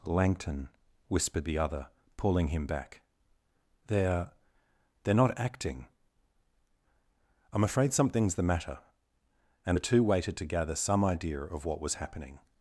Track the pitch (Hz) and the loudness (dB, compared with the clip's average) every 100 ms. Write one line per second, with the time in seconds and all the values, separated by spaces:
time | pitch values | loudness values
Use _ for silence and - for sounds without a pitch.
0 | 87 87 95 90 - 71 67 _ _ _ | 0 2 2 2 -4 -8 -10 _ _ _
1 | _ 92 - - 80 78 78 73 69 _ | _ 0 0 -2 -2 -2 -2 -4 -10 _
2 | _ - 104 90 78 80 71 73 65 - | _ -4 0 2 2 -2 -2 -6 -6 -20
3 | _ _ _ _ _ _ _ _ - 104 | _ _ _ _ _ _ _ _ -2 0
4 | 92 87 87 _ _ _ _ _ _ _ | 2 0 -2 _ _ _ _ _ _ _
5 | - 107 127 - 123 - 82 65 64 _ | 2 4 4 2 -6 -4 -8 -8 -14 _
6 | _ _ _ _ _ _ _ _ _ _ | _ _ _ _ _ _ _ _ _ _
7 | _ _ _ _ _ 101 104 - 139 - | _ _ _ _ _ 0 2 2 2 2
8 | 139 117 104 92 87 87 - 67 _ _ | 2 2 0 2 0 0 -4 -14 _ _
9 | _ _ _ _ _ _ - - - 120 | _ _ _ _ _ _ 0 0 4 4
10 | 107 95 - - 78 85 78 78 - 101 | 4 2 0 -6 -4 -4 -2 -4 0 2
11 | 98 87 85 71 69 78 80 78 76 - | 2 0 -2 -6 -6 -8 -6 -4 -4 -6
12 | 78 - 69 69 _ _ | -8 -10 -14 -18 _ _